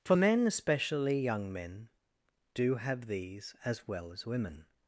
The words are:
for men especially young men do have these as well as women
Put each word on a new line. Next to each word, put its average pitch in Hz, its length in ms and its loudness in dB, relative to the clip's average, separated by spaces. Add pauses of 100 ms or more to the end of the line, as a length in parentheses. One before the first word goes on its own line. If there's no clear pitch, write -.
for 185 120 6
men 214 340 6
especially 143 720 0
young 107 320 0
men 92 380 -8 (640)
do 123 220 2
have 123 320 -6
these 98 480 -8 (100)
as 120 220 -4
well 87 260 -6
as 92 120 -12
women 104 420 -4 (200)